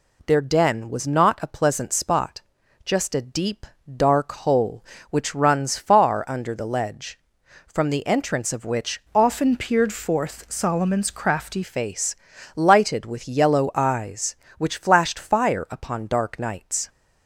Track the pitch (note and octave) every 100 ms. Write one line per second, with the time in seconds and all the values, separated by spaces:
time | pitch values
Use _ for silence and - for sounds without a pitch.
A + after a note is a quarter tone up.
0 | _ _ - D3+ C#3 D#3 E3 A2+ A2+ B2
1 | C#3+ D3+ F3+ - D3+ - D3+ - A#2+ -
2 | - E3+ - - _ _ _ _ - F#3+
3 | - C#3+ B2+ D#3 G3 G#3 - _ - B2+
4 | C#3 C#3+ - - - C3 A2 A#2 - -
5 | - D3+ - C#3+ D3 C#3+ C#3 - - G#3
6 | D3+ G#2+ - B2+ A#2 A2+ A2+ B2 G#2+ G#2+
7 | - - _ _ _ - _ - D3+ C#3+
8 | - A#3+ - C3 A2+ A#2+ - A#2+ - -
9 | _ G#3+ A#3 - C4 A#3+ - A3+ A3+ -
10 | - D#3+ C#3+ - - - F#3+ E3+ F#3 G3
11 | G3+ - G3 D3+ - F#3+ F#3 B2+ A2+ -
12 | - - _ - - - E3+ G3+ G#3 A#2+
13 | A2+ A#2 - B2+ D3+ C#3+ C3+ - C3+ B2
14 | G#2 G#2 - - _ - D#3+ - F#3 F3+
15 | E3 - - G#3+ A#3+ G#2 D#2+ - - A#2
16 | A2 A#2+ A2 - A#2 F#2+ _ - - _
17 | _ _